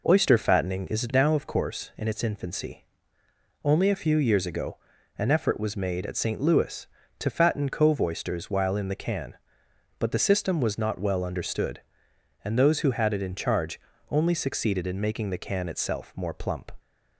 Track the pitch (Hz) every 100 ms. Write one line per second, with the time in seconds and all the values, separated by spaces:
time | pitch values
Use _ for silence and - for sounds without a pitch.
0 | - 196 - 120 - 90 85 95 92 110
1 | 117 131 147 156 - 101 76 - - -
2 | 110 107 113 101 87 - 67 - _ _
3 | _ _ _ _ _ _ 147 156 196 196
4 | 156 156 127 101 92 82 71 - _ _
5 | _ - 110 156 - - 107 101 92 90
6 | - - 113 110 151 151 - - - _
7 | _ _ 131 - 170 - 143 - 156 143
8 | 87 82 - 87 - 95 95 101 95 98
9 | - 98 65 - _ _ _ _ _ _
10 | 117 - - 202 - 170 117 - 110 -
11 | 101 95 90 90 - - 82 - _ _
12 | _ _ _ _ 107 113 139 151 143 120
13 | 107 104 95 92 - 104 82 - _ _
14 | _ 147 165 175 135 - 107 92 85 95
15 | 107 107 104 92 - 95 87 - - 71
16 | - - 87 - - 76 - - _ _
17 | _